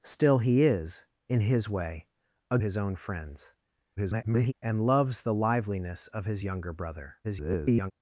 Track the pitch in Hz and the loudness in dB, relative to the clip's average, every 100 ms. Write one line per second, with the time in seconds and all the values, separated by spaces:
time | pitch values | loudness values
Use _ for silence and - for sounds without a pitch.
0 | - - 147 135 120 123 151 98 80 - | -6 2 4 6 6 6 6 4 -2 -10
1 | _ _ - 123 107 123 104 98 82 80 | _ _ 0 2 4 2 0 -4 -4 -8
2 | - _ _ _ _ 123 107 101 101 92 | -14 _ _ _ _ 0 0 -2 -2 -4
3 | - 90 76 71 - _ _ _ _ - | -6 -6 -8 -12 -14 _ _ _ _ -6
4 | 98 110 110 117 123 - 113 110 113 135 | -4 -2 0 2 2 -2 -4 0 2 2
5 | 135 117 117 107 110 120 104 98 90 85 | 2 -2 -2 0 2 0 0 -4 -6 -8
6 | - 110 98 101 98 92 87 82 82 80 | -8 -6 -4 -4 -4 -4 -6 -6 -8 -8
7 | 69 - 107 95 73 90 76 117 95 _ | -14 -10 -8 -6 -2 0 2 2 0 _